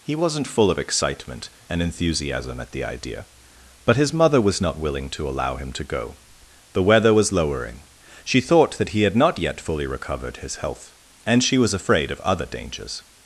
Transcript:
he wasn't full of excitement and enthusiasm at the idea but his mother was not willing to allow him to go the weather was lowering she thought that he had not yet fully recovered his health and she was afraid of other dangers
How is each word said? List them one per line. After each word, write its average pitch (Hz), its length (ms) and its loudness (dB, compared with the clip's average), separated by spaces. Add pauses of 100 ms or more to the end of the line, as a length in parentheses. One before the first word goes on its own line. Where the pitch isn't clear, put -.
he 143 120 -4
wasn't 151 320 -2
full 104 240 4
of 76 80 0
excitement 69 680 -6 (200)
and 85 120 -2
enthusiasm 71 760 -4
at 62 120 -12
the 65 120 -8
idea - 440 -10 (580)
but 120 120 4
his 143 160 0
mother 156 280 4
was 101 200 2
not 78 180 -2
willing 69 320 -4
to 78 160 -6
allow 65 300 -4
him 65 160 -10
to - 100 -8
go 65 320 -8 (580)
the 95 100 2
weather 110 300 6
was 107 180 4
lowering 67 500 -2 (420)
she - 180 2
thought 160 360 4
that 104 120 -2
he 107 140 2
had 101 120 2
not 147 240 4
yet 76 200 -2
fully 73 280 -4
recovered 65 500 -8
his - 200 -12
health - 360 -10 (320)
and 120 180 4
she - 140 2
was 113 160 4
afraid 87 380 0
of 71 100 -8
other 90 240 -2
dangers - 580 -12 (220)